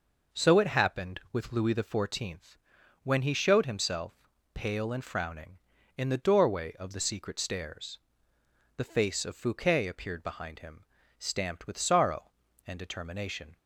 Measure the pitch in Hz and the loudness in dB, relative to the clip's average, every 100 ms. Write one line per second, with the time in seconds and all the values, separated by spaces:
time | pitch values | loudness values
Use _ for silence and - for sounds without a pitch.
0 | _ _ _ - - 180 196 135 101 - | _ _ _ 2 6 6 6 2 2 0
1 | 92 92 - 120 - 117 113 113 - 113 | -10 -10 -6 -6 -2 0 2 0 -2 -2
2 | 101 - 104 87 - - _ _ _ _ | -2 -4 -8 -10 -20 -20 _ _ _ _
3 | 131 135 135 139 - 208 156 101 - 85 | -2 0 2 2 6 6 6 -2 -2 -2
4 | 87 _ _ _ _ - 107 104 110 123 | -6 _ _ _ _ -6 -2 -2 -2 -4
5 | - 101 85 80 78 92 _ _ _ - | -4 -4 -4 -8 -16 -20 _ _ _ -4
6 | 131 131 - 202 151 92 82 - 92 98 | -2 2 4 6 6 2 -4 -8 -10 -4
7 | - 98 - - - 95 76 - - - | -4 -4 -8 -6 -4 -4 -6 -10 -14 -14
8 | _ _ _ _ _ _ _ - 127 117 | _ _ _ _ _ _ _ -10 0 2
9 | 101 - - - 120 110 180 160 95 - | 2 0 -6 -4 -4 0 2 2 0 -6
10 | 104 85 - - 82 78 80 80 _ _ | -8 -6 -8 -8 -12 -12 -16 -18 _ _
11 | _ _ - - 92 85 - - - 175 | _ _ -4 -2 -2 -4 -10 -4 2 4
12 | 117 76 - _ _ _ - 87 90 - | 4 0 -10 _ _ _ -12 -10 -8 -8
13 | 85 92 98 - 80 85 | -8 -6 -6 -8 -12 -20